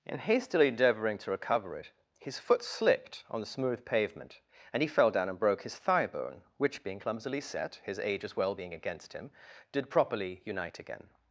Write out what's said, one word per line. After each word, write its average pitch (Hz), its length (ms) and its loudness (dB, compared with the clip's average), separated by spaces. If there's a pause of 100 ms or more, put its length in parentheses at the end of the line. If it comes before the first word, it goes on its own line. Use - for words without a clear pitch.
In - 140 -6
hastily 170 480 4
endeavouring 110 520 4
to - 120 -4
recover 95 460 -2
it, - 140 -14 (280)
his - 200 -10
foot - 240 4
slipped - 680 2
on 113 100 -4
the 107 60 -4
smooth 123 400 -4
pavement, - 560 -2 (320)
and 120 80 2
he 156 60 2
fell 127 240 6
down 98 180 0
and 92 100 -6
broke 101 240 4
his - 120 -10
thigh 175 320 2
bone, 67 340 -8 (160)
which - 260 0
being 98 160 -6
clumsily 117 440 -4
set, - 420 -6
his 101 160 -6
age 101 240 -2
as 104 140 -8
well 98 180 0
being 90 200 -10
against 85 400 -8
him, 131 180 -12 (400)
did 135 180 -4
properly 101 560 0
unite 92 340 -8
again. - 260 -14 (260)